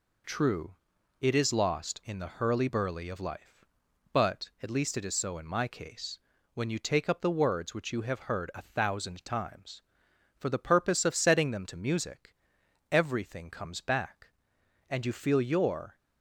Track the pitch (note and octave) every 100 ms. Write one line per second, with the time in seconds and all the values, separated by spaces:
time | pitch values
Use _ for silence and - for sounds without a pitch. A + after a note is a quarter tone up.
0 | _ _ - - C#3+ F2+ E2+ - _ _
1 | _ _ C3 C3+ C#3 A2+ G2 D#2 - -
2 | - G2+ F2 - A#2 A#2+ C3 A2+ F#2+ E2+
3 | F2 F#2 F2+ - - _ _ _ _ _
4 | _ C#3 G2+ - - _ G#2 B2 C#3+ A#2+
5 | G2 - G2+ E2+ D#2+ G2+ B2 - - -
6 | - - _ _ _ - A2+ A2+ - D3+
7 | - F3 F3 D#3+ C#3+ F2 F2 A2 - A#2+
8 | A2+ C3 - G#2 F2 - - - G#2+ G2+
9 | G2+ F2+ - A#2 F#2+ - - - _ _
10 | _ _ _ _ C#3 C3 - F3 - F3
11 | E3+ - F3 D#3+ D3 G#2+ F#2 E2+ A2 E3+
12 | - - - _ _ _ _ _ _ D3+
13 | D#3+ B2 F#2 F2+ E2+ - E2 F2 - B2+
14 | F#2 - - _ _ _ _ _ _ C3
15 | A#2+ - C#3+ C#3+ B2 E3+ D3 E2 E2 _
16 | _ _